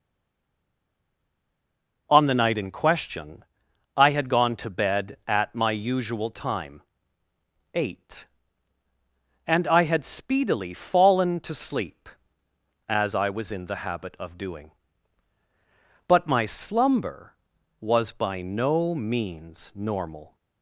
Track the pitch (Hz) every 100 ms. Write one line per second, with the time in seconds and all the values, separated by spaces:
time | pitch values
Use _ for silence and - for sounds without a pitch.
0 | _ _ _ _ _ _ _ _ _ _
1 | _ _ _ _ _ _ _ _ _ _
2 | _ 151 143 127 113 107 95 - 156 170
3 | - - 76 82 _ _ _ _ _ -
4 | 143 147 131 123 120 117 117 90 101 101
5 | 98 - - 104 104 117 110 110 110 131
6 | 110 113 110 - 139 104 73 71 _ _
7 | _ _ _ _ _ _ _ 175 123 -
8 | _ - - _ _ _ _ _ _ _
9 | _ _ _ _ - 165 147 165 160 160
10 | - - - 269 240 127 92 87 - 180
11 | 190 185 180 175 - 151 - 139 90 _
12 | - - _ _ _ _ _ _ - 107
13 | 104 98 101 101 107 98 90 95 101 85
14 | 92 - 90 87 95 80 78 _ _ _
15 | _ _ _ _ _ _ _ _ _ _
16 | - 175 156 127 107 - - 220 269 254
17 | 87 71 - _ _ _ _ _ 107 117
18 | 113 - 104 95 90 104 131 160 170 165
19 | 107 120 104 80 82 80 - 101 104 101
20 | 85 78 76 _ _ _